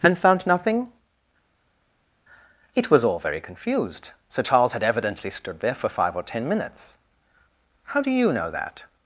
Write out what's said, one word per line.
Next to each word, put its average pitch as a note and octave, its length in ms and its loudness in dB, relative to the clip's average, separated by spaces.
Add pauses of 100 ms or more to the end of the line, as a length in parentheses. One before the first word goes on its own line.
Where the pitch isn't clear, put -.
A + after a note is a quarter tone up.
"And F3 140 4
found F#3 300 4
nothing?" A3 440 0 (1800)
"It A#3+ 160 0
was B2+ 140 6
all F2+ 140 2
very D#2 240 -4
confused. D3 720 -6 (140)
Sir - 160 -4
Charles B2 340 2
had G#2+ 120 -2
evidently G#2+ 460 -2
stood - 300 -10
there A#2+ 160 -2
for - 120 -4
five F2+ 260 0
or F2+ 100 -6
ten A#2 220 -6
minutes." - 520 -6 (880)
"How - 180 -2
do C#4 100 -2
you B3 220 2
know E2+ 180 -2
that?" - 360 -10 (200)